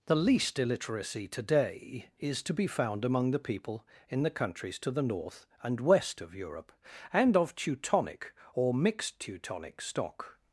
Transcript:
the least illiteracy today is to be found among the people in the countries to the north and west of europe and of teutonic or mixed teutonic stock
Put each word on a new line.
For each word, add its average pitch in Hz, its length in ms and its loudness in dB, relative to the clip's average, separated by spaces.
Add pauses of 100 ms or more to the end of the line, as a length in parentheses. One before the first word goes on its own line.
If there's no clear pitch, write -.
the 160 80 6
least 208 420 2
illiteracy 113 680 -2
today 120 880 0
is 143 260 -4
to 170 120 -2
be 202 100 2
found 107 400 0
among 127 240 4
the 135 160 -2
people 110 400 -6 (240)
in 131 140 -2
the 156 80 0
countries 95 480 -6
to - 100 -4
the 139 140 0
north 92 420 -4 (160)
and 120 180 -2
west 170 420 4
of 85 120 -12
europe 82 380 -10 (420)
and 226 240 6
of 170 160 4
teutonic - 800 0 (200)
or 127 200 2
mixed 190 460 0
teutonic 90 600 -10
stock - 580 -6 (140)